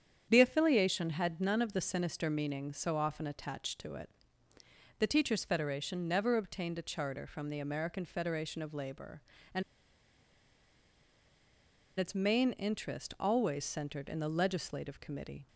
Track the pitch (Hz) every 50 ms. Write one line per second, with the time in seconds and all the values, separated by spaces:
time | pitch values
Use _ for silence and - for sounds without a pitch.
0 | _ _ - _ _ - 220 240 254 247 - 311 320 320 285 214 185 190 - -
1 | 170 165 147 156 180 175 165 160 190 190 208 226 240 214 196 190 - - - 180
2 | 175 165 - - 165 156 151 151 147 147 139 139 139 143 143 - - 175 160 151
3 | 151 151 143 - 165 147 139 - - - 135 - - - - - - 147 143 135
4 | - - _ _ _ _ _ _ _ _ - - - - - - - - - _
5 | 214 - - 208 - - 220 190 - - 175 156 151 143 139 143 143 - 185 180
6 | 175 165 170 196 202 247 240 226 202 - - - 175 170 170 170 160 - - -
7 | 147 139 131 135 143 143 - 156 147 147 147 147 143 143 147 151 160 175 - 196
8 | 180 - - 175 165 170 165 156 160 156 - 165 156 151 151 147 135 135 135 139
9 | 135 - - 151 _ - - - - - - 185 190 _ _ _ _ _ _ _
10 | _ _ _ _ _ _ _ _ _ _ _ _ _ _ _ _ _ _ _ _
11 | _ _ _ _ _ _ _ _ _ _ _ _ _ _ _ _ _ _ _ -
12 | 185 - - 196 190 202 220 247 262 254 - - 196 208 214 - - - 127 -
13 | - - - _ - 196 226 254 233 160 143 143 - - - 160 147 143 - 143
14 | 139 - - 160 151 156 160 165 185 196 180 - - - - 143 139 139 139 -
15 | - - 143 139 139 143 139 143 139 _ _